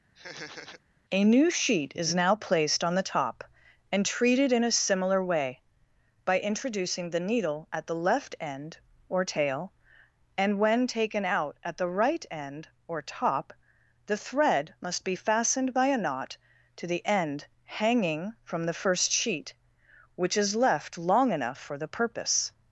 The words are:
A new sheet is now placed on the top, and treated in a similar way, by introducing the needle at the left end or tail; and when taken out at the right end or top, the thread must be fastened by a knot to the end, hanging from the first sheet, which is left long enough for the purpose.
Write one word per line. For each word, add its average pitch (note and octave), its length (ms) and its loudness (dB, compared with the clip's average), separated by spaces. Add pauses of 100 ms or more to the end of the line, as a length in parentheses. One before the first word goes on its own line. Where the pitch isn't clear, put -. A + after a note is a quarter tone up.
(1080)
A G3 140 4
new B3+ 260 8
sheet E3+ 460 0
is E3 180 -2
now F3+ 220 4
placed D#3+ 480 0
on F3 120 0
the F#3+ 140 -2
top, C3+ 320 -2 (520)
and G3 120 2
treated B3+ 460 4
in A#3 100 4
a A#3 160 2
similar F#3+ 460 2
way, D3 380 -2 (640)
by F#3 120 4
introducing G3 760 -2
the E3+ 80 0
needle F3 520 -2
at D#3+ 160 -6
the E3 80 -2
left F#3 460 0
end D3 360 -8 (300)
or F#3 160 -2
tail; D3 480 -2 (640)
and G3 240 2
when A3+ 260 4
taken A3 380 -2
out F3 400 -2
at E3+ 140 -6
the F#3 100 0
right A3+ 420 0
end D3 380 -10 (200)
or E3 140 -4
top, D#3 520 -4 (520)
the G#3 120 -2
thread A3+ 640 0
must F3+ 240 -6
be F#3+ 100 -2
fastened A#3 560 0
by B3+ 140 2
a C#4 100 2
knot C#3 400 -4 (400)
to - 100 -10
the E3+ 200 -4
end, D#3+ 420 0 (160)
hanging G#3+ 680 0 (100)
from E3 220 -4
the E3+ 100 -2
first - 340 0
sheet, - 440 -2 (600)
which F3+ 200 0
is G#3 200 0
left A3 420 2
long G3+ 340 4
enough C3+ 260 -2
for C#3+ 200 -10
the D3+ 100 -6
purpose. - 640 -2 (200)